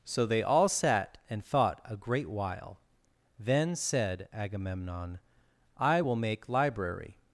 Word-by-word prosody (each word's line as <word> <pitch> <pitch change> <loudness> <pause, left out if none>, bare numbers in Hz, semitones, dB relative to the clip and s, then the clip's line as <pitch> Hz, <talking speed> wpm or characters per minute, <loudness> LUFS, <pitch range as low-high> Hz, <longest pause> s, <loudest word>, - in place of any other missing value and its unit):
So 120 0 0
they 110 -1 +2
all 195 - +6
sat 185 -6 +2
and 110 -3 -6
thought - - +2
a 110 - -9
great 120 +7 -3
while. 100 -3 -6 0.6
Then 145 +9 +2
said 105 - -1
Agamemnon, 95 -4 -7 0.6
"I 165 +3 +4
will 125 -8 +1
make 110 0 -3
library. 115 -10 -1
110 Hz, 130 wpm, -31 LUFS, 95-135 Hz, 0.6 s, all